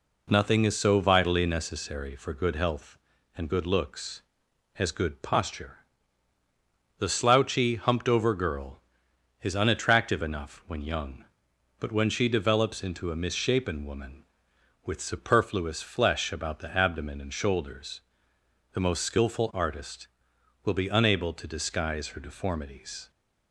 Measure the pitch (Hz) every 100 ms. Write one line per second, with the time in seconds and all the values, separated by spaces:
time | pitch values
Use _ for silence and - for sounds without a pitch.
0 | _ _ - 101 104 110 110 - 104 101
1 | 95 92 87 87 85 82 - 78 - 73
2 | 69 - - 73 90 80 87 76 - -
3 | _ _ _ - 78 92 87 92 73 -
4 | - - _ _ _ _ _ - 92 -
5 | 87 71 - 117 101 - 67 - _ _
6 | _ _ _ _ _ _ _ _ _ _
7 | 98 - 120 131 131 - 120 117 - 120
8 | 123 117 113 92 90 71 67 65 _ _
9 | _ _ _ _ 101 101 110 107 - 117
10 | - 80 80 76 71 - - 78 73 80
11 | 71 65 - _ _ _ _ _ 110 107
12 | 107 - 123 113 98 110 110 - 95 87
13 | 87 80 87 - - 127 127 73 71 71
14 | 69 69 _ _ _ _ _ _ - 92
15 | - 95 - 117 104 101 82 78 - -
16 | 110 80 - 78 80 76 80 92 92 78
17 | 73 71 69 - 104 92 67 69 - -
18 | _ _ _ _ _ _ _ - 90 85
19 | - - 113 - 113 95 82 - - -
20 | - _ _ _ _ _ - 95 92 104
21 | 113 92 85 80 78 80 - 90 80 78
22 | 76 - 71 - 98 82 71 67 - -
23 | - _ _ _ _